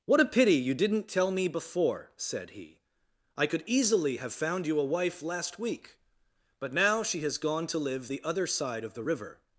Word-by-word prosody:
"What 290 - +6
a 310 - +9
pity 255 -4 +6
you 130 0 +1
didn't 210 +8 +1
tell 185 0 +1
me 185 -1 +1
before," 170 +1 -2
said - - -5
he; - - -17 0.6
"I 145 +1 +3
could 160 +1 -3
easily 225 - +3
have 125 -3 -7
found 170 +5 -2
you 155 -1 +1
a 145 - +3
wife 175 +3 -1
last 175 +2 -4
week, 235 +1 -6 0.6
but - - -7
now 210 +3 +4
she 205 -6 -1
has 150 -3 -1
gone 160 +1 -2
to 165 - -1
live 130 -3 -4
the 135 +1 -6
other 170 +3 -1
side 115 -6 -2
of 110 - -9
the - - -9
river." - - -5
170 Hz, 205 wpm, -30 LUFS, 145-190 Hz, 0.6 s, a